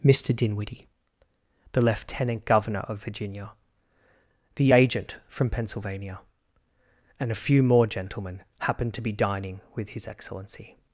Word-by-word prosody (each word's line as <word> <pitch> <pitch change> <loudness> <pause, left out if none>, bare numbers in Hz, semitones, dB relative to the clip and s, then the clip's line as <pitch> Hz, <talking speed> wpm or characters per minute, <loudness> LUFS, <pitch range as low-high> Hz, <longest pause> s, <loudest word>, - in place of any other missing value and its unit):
Mister 135 -2 +8
Dinwiddie, 105 -3 -3 0.9
the 130 - +3
Lieutenant 115 0 -1
Governor 110 -2 +3
of 105 +1 -8
Virginia, 105 -2 -9 1.0
the 135 -2 +5
Agent 125 -1 +5
from 130 -3 -1
Pennsylvania, 100 -4 -6 1.0
and 130 -4 -2
a 110 - -2
few 135 +7 +4
more 120 -2 +6
gentlemen, 95 -2 -8 0.2
happened 120 -4 -2
to 115 - -5
be 115 -2 -3
dining 100 -3 -2
with - - -7
his - - -8
Excellency. 95 +1 -10
110 Hz, 125 wpm, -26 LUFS, 100-120 Hz, 1.0 s, Mister